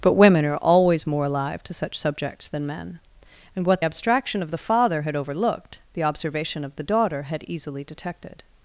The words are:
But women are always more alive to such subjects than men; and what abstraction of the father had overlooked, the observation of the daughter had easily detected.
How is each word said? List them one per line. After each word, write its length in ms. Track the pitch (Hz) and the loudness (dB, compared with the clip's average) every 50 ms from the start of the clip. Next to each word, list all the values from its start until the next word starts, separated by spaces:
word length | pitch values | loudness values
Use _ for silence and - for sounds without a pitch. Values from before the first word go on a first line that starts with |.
But 120 | - 185 - | 6 4 8
women 320 | 185 202 202 180 156 147 | 8 8 8 8 6 4
are 120 | 147 147 | 0 -2
always 500 | - - 165 170 185 185 180 170 156 - | 0 4 6 6 6 6 6 2 2 0
more 180 | 156 147 147 143 | -2 0 0 0
alive 380 | 143 143 139 139 143 165 - _ | 0 0 -2 -2 -4 -6 -10 _
to 100 | - 175 | -12 -8
such 240 | - 165 151 - | -8 -8 -6 -6
subjects 500 | - - 156 147 - 147 135 - _ - | -4 -4 -4 -2 -2 -8 -8 -8 _ -12
than 180 | - - 147 147 | -8 -6 -6 -6
men; 340 | 143 151 - 80 175 175 170 _ _ _ - - - - - - - _ | -6 -6 -8 -10 -12 -14 -16 _ _ _ -20 -20 -20 -20 -20 -20 -12 _
and 100 | 190 175 | -2 2
what 180 | 180 190 185 | 2 2 2
abstraction 580 | - 160 - - - 233 233 269 - - - 202 | 2 -4 -4 -2 0 2 2 2 0 -2 -4 -4
of 80 | 175 156 | -4 -4
the 60 | 165 | -6
father 460 | 165 - - 226 233 247 214 165 151 | -8 -2 0 2 2 4 2 2 0
had 140 | 147 156 147 | -2 -2 -4
overlooked, 640 | 147 139 143 143 160 220 - - - - - - - _ _ _ | -4 -4 -4 -4 -2 0 0 -2 -4 -10 -18 -20 -20 _ _ _
the 80 | 170 | -2
observation 640 | 160 151 151 - - 156 143 151 156 - - 156 143 | -2 -2 -2 -2 -6 -4 -4 -4 -6 -4 -6 -6 -8
of 120 | 139 143 | -8 -8
the 60 | - | -10
daughter 400 | 147 143 208 226 226 185 160 139 | -4 -2 0 0 0 0 -2 -6
had 220 | 143 135 165 151 - | -6 -6 -8 -8 -6
easily 380 | - 170 160 - 151 139 139 143 | -8 -8 -8 -8 -8 -10 -10 -10
detected. 580 | - 156 - - 175 180 _ - - - - - _ _ _ | -10 -14 -10 -10 -10 -10 _ -16 -18 -18 -20 -20 _ _ _